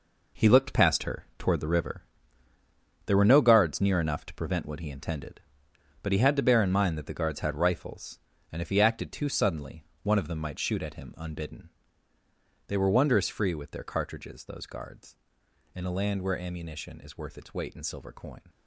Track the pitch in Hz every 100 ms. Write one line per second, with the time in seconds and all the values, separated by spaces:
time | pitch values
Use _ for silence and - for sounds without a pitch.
0 | _ _ _ - 107 127 - - 85 -
1 | - - - _ - 82 78 85 80 -
2 | _ _ _ _ _ _ _ _ _ _
3 | - 98 101 143 117 113 85 - 98 92
4 | 80 76 - - 78 90 73 76 80 69
5 | - 78 - - _ _ _ _ _ _
6 | 98 98 131 139 127 120 95 95 95 78
7 | 76 76 80 76 78 73 87 87 - -
8 | - - _ _ _ 82 85 98 107 -
9 | 85 - 143 - 107 82 71 76 - _
10 | 101 104 78 80 78 73 - 104 78 -
11 | 65 - 80 78 76 - - _ _ _
12 | _ _ _ _ _ _ - 101 98 107
13 | 147 113 - - 101 80 71 73 - 85
14 | 76 76 - - - - - 58 - -
15 | - _ _ _ _ _ _ 92 90 92
16 | 101 98 92 92 90 87 85 78 - -
17 | 71 - 73 - - 92 80 - - 71
18 | 67 - 73 65 - _